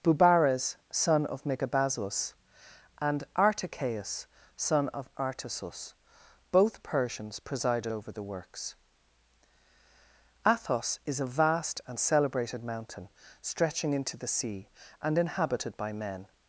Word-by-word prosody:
Bubares, 165 -5 +6
son 150 -3 +4
of 135 - -8
Megabazus, 135 -5 0 0.7
and 145 -1 0
Artachaeus, 175 - +1 0.3
son 145 -2 +2
of 135 -2 -9
Artasus, 130 -1 -5 0.6
both 195 +5 +5
Persians, 115 -7 -2
presided 120 -4 -1
over 110 -2 -6
the 105 - -8
works. 95 -3 -8 1.7
Athos 220 - +3
is 145 -1 -2
a 135 - 0
vast 155 +5 +2
and 125 -2 -9
celebrated 125 -5 +2
mountain, 115 -5 -8 0.3
stretching 165 -2 0
into 135 -1 -2
the 125 - -9
sea, 105 -6 -1 0.3
and 155 +1 0
inhabited 160 - 0
by 105 0 -4
men. 100 -3 -7
135 Hz, 110 wpm, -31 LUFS, 115-155 Hz, 1.7 s, Bubares